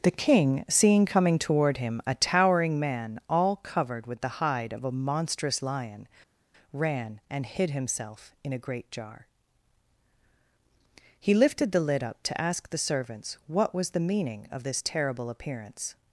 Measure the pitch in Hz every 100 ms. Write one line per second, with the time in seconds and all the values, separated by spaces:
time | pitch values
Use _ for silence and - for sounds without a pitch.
0 | 180 - - 254 139 135 - - 214 208
1 | 202 196 175 165 - 151 147 127 120 113
2 | - 127 - 180 185 175 165 147 147 123
3 | 113 110 - 165 185 202 - 185 127 117
4 | 117 120 127 - 160 127 113 110 131 131
5 | 135 151 165 - 147 - 135 135 117 104
6 | - _ _ _ _ _ _ 139 160 135
7 | 113 107 _ 139 127 - 180 139 127 -
8 | 110 107 - _ 143 127 - 123 - -
9 | 107 120 - _ _ _ _ _ _ _
10 | _ _ _ _ _ _ _ _ _ -
11 | _ _ - 202 285 - 262 180 151 139
12 | 120 - - - 170 175 - 165 - 143
13 | 123 110 - - - 170 214 180 175 175
14 | 170 208 143 107 - 131 131 127 - 160
15 | 143 123 120 117 151 127 104 - - -
16 | _